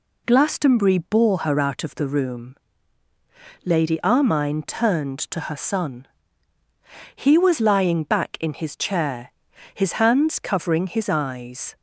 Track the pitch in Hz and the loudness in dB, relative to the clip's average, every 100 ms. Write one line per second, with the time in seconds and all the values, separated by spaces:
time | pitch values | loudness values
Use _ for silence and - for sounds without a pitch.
0 | _ _ - 247 302 - 277 240 196 185 | _ _ 2 4 4 2 2 4 4 2
1 | - 220 226 185 156 147 143 139 143 - | 2 2 2 2 0 0 0 -2 -8 -4
2 | 139 143 131 120 120 - _ _ _ _ | -2 0 -2 -6 -12 -18 _ _ _ _
3 | _ _ _ _ - - 185 165 160 160 | _ _ _ _ -20 -12 0 2 2 0
4 | 180 254 269 156 147 151 - - 226 170 | 2 2 2 2 0 -4 -6 -2 0 0
5 | 139 131 - - - 147 - 196 156 123 | -4 -8 -8 -8 -8 -8 -4 -4 -4 -8
6 | 131 _ _ _ _ _ _ _ _ - | -18 _ _ _ _ _ _ _ _ -20
7 | - - 269 320 370 320 214 202 185 170 | -20 -2 4 4 4 2 2 2 2 0
8 | 151 196 - - 160 - 156 - - 190 | 0 -2 -4 -6 -6 -4 -8 -6 -4 -2
9 | 151 123 120 _ _ _ - - 196 - | -2 -6 -12 _ _ _ -20 -4 -4 2
10 | 226 262 311 - - 185 - 165 185 226 | 2 4 0 -2 -4 -2 0 -2 0 -4
11 | 208 160 139 127 123 123 - - | -2 -2 -4 -8 -12 -14 -16 -14